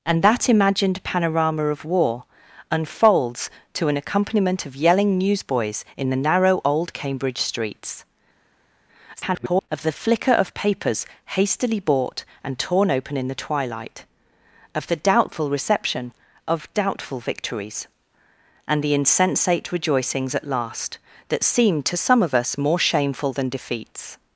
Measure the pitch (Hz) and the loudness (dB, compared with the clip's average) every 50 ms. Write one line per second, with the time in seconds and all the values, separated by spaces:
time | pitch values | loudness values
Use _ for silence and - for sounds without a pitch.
0 | _ 165 165 165 165 208 240 240 - - 226 208 196 196 196 - 202 190 185 - | _ 2 2 4 4 4 4 4 2 4 4 6 6 4 2 2 0 0 0 -2
1 | _ - - 180 175 165 160 165 160 160 156 156 151 151 147 143 - 156 175 185 | _ -4 -2 0 0 2 2 2 2 2 0 0 0 -2 -2 -4 -4 -2 2 2
2 | 160 120 117 123 - _ _ _ - - - - - _ 160 160 160 - - - | 2 2 0 -4 -8 _ _ _ -20 -20 -20 -20 -6 _ -2 -2 -2 -4 0 4
3 | 233 220 196 160 131 120 123 - - - - - _ _ _ - 175 147 147 143 | 6 6 6 6 2 0 -4 -6 -10 -10 -10 -18 _ _ _ 0 0 0 0 0
4 | - - - 202 208 - - 214 190 180 185 185 - 143 127 139 151 165 180 196 | -4 0 0 0 0 2 2 2 2 2 0 -2 -6 -10 -4 4 4 6 6 6
5 | 208 208 190 185 185 196 208 190 - - 131 123 110 107 107 - - - - - | 4 2 2 2 2 2 0 0 -2 -2 0 0 0 -2 -4 -8 -12 -14 -8 -4
6 | 135 131 131 131 135 151 165 185 185 190 190 - - 139 147 156 175 170 _ - | -2 0 0 0 0 2 2 4 4 4 2 2 2 0 0 0 -2 -4 _ -8
7 | - 139 139 127 135 131 127 - - - - 123 113 107 - _ - - - - | -6 -6 -4 -2 -2 -4 -2 -2 -6 -4 -2 -4 -4 -4 -6 _ -14 -14 -14 -14
8 | - _ _ _ _ _ _ _ _ _ _ _ _ _ _ _ _ _ _ _ | -18 _ _ _ _ _ _ _ _ _ _ _ _ _ _ _ _ _ _ _
9 | - - - - - - 180 - - - 180 190 _ _ 156 - - 160 - - | -20 -20 -16 -10 -4 -4 -4 -4 -2 0 0 -2 _ _ -8 -2 -2 -4 -4 -2
10 | - 226 233 - - - - - 180 - _ - - 208 196 - - 135 113 - | 0 0 0 2 2 2 2 2 2 -2 _ -2 0 0 0 0 -2 -2 -2 -2
11 | - - - _ _ - - 190 202 196 - - 262 233 220 208 - - 143 135 | -6 -12 -18 _ _ -6 0 0 0 0 0 -2 0 0 0 0 2 2 2 2
12 | 127 - - - - _ - _ - 143 131 - - - 180 190 202 190 143 131 | 0 -2 -6 -12 -14 _ -20 _ -8 -8 -6 -6 -4 0 2 2 4 4 2 0
13 | 131 - 147 135 127 127 135 - - - 156 143 135 123 117 113 113 - _ - | -2 -4 -6 -4 -4 -4 -6 -8 -6 -4 -2 -2 -2 -4 -6 -8 -10 -12 _ -18
14 | - _ _ _ _ _ _ _ _ _ _ - - _ _ 156 - - 175 151 | -20 _ _ _ _ _ _ _ _ _ _ -20 -20 _ _ -8 -2 -2 -4 0
15 | - 196 190 240 208 - - - 156 143 139 135 - - - - - - - 139 | 2 2 4 4 2 0 -2 -4 -2 -2 -2 -4 0 0 0 0 0 -4 -6 -6
16 | 123 123 _ _ _ _ _ _ _ - 165 160 - - _ - 190 196 - - | -6 -8 _ _ _ _ _ _ _ -4 -4 -4 -4 -6 _ -2 -2 -2 -4 -4
17 | - - 139 123 - 139 - - - - 127 107 101 107 - - - _ _ _ | -8 -8 -8 -6 -4 -6 -6 -6 -8 -8 -6 -6 -6 -8 -10 -12 -14 _ _ _
18 | _ _ _ _ _ _ _ _ _ _ _ _ _ - 147 151 143 147 147 143 | _ _ _ _ _ _ _ _ _ _ _ _ _ -2 -2 0 2 2 2 2
19 | 139 - - - 185 190 143 - - 190 175 160 - - 180 170 - 165 143 131 | 2 2 2 2 2 2 2 0 0 0 0 0 -2 -4 -6 -4 0 0 0 0
20 | 127 - - 139 131 131 139 - - 143 139 123 117 113 - - - - - - | 0 -2 -4 -4 -4 -2 -4 -4 -4 -2 -4 -4 -4 -4 -8 -10 -10 -10 -10 -14
21 | _ _ - - _ _ 156 - - - - - 240 214 170 151 135 - - 170 | _ _ -20 -20 _ _ -4 -2 -2 0 2 4 4 4 4 2 0 -2 -4 -2
22 | - - 254 247 196 143 - 120 120 - - - 143 147 165 175 - - - 151 | 2 4 4 4 4 2 2 0 0 0 -4 -2 0 0 2 2 0 0 2 2
23 | 143 139 131 - - 139 123 - 131 127 123 127 - - 123 113 - _ _ - | 2 0 -2 -2 -2 -2 -2 0 -2 -2 -4 -6 -6 -6 -6 -6 -6 _ _ -16
24 | - - - _ _ _ _ | -16 -16 -18 _ _ _ _